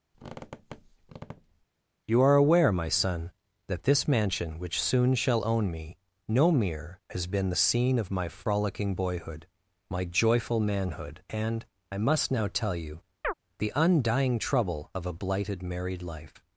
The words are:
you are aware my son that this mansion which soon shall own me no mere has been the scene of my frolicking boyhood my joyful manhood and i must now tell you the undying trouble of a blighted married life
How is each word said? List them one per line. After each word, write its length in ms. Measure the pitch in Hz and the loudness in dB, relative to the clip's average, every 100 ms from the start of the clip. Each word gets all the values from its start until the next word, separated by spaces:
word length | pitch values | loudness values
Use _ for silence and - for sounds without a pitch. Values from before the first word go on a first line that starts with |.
| _ _ - - - - _ - - _ _ - - - _ _ _ _ _ _ - | _ _ -16 -14 -16 -18 _ -18 -18 _ _ -18 -16 -18 _ _ _ _ _ _ 0
you 140 | 120 | 4
are 140 | 135 | 6
aware 360 | 143 143 170 143 | 6 6 6 4
my 200 | 90 82 | 2 0
son 420 | - 95 87 85 _ _ _ - | 0 0 -2 -6 _ _ _ -6
that 180 | 92 | -2
this 220 | - 143 - | 2 2 2
mansion 520 | 123 104 - 82 80 | 2 2 -2 -6 -6
which 220 | 87 - | -6 -4
soon 340 | - 127 123 | 0 2 4
shall 280 | 127 - 120 113 | 2 2 2 2
own 240 | 113 101 | 2 0
me 260 | 82 78 - _ _ - | -2 -8 -14 _ _ -2
no 220 | 113 165 | 2 4
mere 500 | 151 98 76 78 90 _ | 4 2 -2 -8 -14 _
has 160 | 92 87 | -6 -2
been 240 | 98 95 | 0 0
the 60 | |
scene 440 | 90 - 120 123 127 | 0 0 0 2 0
of 120 | 92 | 0
my 180 | 95 87 | -2 -4
frolicking 680 | - - 104 104 - 101 | -4 -2 0 0 -2 -4
boyhood 540 | 92 92 90 - 76 - _ _ _ _ | -2 -2 -2 -6 -12 -14 _ _ _ _
my 160 | 92 | -4
joyful 560 | 90 85 113 117 - 117 | -2 2 4 2 2 0
manhood 600 | 104 101 92 78 76 80 - | 2 0 -2 -4 -10 -12 -8
and 360 | 107 110 113 - _ _ | -4 -2 -4 -8 _ _
i 60 | 101 | -2
must 340 | 113 156 - | 0 0 0
now 160 | 120 104 | -2 -2
tell 280 | - 110 | -2 -2
you 260 | 87 80 76 _ _ - - _ _ | -2 -6 -10 _ _ -8 -8 _ _
the 140 | 107 139 | -2 2
undying 600 | 170 170 113 123 131 120 | 4 4 2 0 2 0
trouble 520 | - 131 95 78 - | 0 0 0 -2 -6
of 120 | 92 87 | -6 -6
a 60 | |
blighted 500 | 85 95 95 101 92 | -4 -2 -2 -2 -4
married 400 | 90 90 92 90 | -4 -4 -4 -4
life 400 | 87 78 80 - _ | -6 -8 -12 -20 _